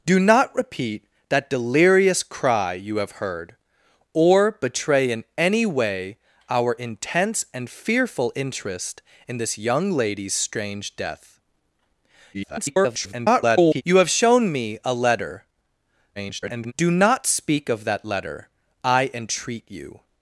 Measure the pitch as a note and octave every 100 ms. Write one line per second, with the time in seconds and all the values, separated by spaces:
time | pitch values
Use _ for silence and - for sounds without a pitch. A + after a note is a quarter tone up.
0 | - F#3 F#3+ A#3 C4 - - - A#2+ G#2
1 | _ _ _ C#3 - C3 A#2+ C#3 F3+ F#3+
2 | F#3+ F3+ - - C#3 A2+ F#2 F#2 G2+ G#2+
3 | G2+ - G2+ E2+ E2+ _ _ _ _ _
4 | _ D#3+ E3+ F#3+ G#3 G#3 B2+ - - C#3
5 | C3 A2+ - - F3 A3 A3 C3+ A2 F#2+
6 | F#2+ A2 _ _ _ B2 A#2+ A#2 A#2+ A2
7 | - E3+ G#3 A3 - B2+ B2 - - A#3
8 | A3 - A#2+ - C3+ - G#2 F2+ - -
9 | _ _ - A#2+ A2+ - A2 C3+ G3 D#3
10 | G#2+ G2+ G2 - - A#2+ G#2 G2+ - -
11 | F2+ D2+ - _ _ _ _ _ _ _
12 | _ _ _ - - - C#3+ F#3+ G3 A2+
13 | - A#2+ A#2+ A#3+ A#2 A2+ E3+ C#3+ F3 F#3+
14 | F3 - A#3 B3 G#3+ C#3 A2+ A2 C3 B2
15 | A#2+ A2+ E2+ F#2 _ _ _ _ _ _
16 | _ G2+ G2+ - B2 A#2+ A#2 - E3+ F3
17 | G3+ B3+ - - - D3 - A2+ G#2+ G#2
18 | G#2+ G2 F2 D2 - _ _ _ B2+ B2+
19 | C3+ A#2+ A2 - - A#2 _ F#2+ C#2+ -
20 | _ _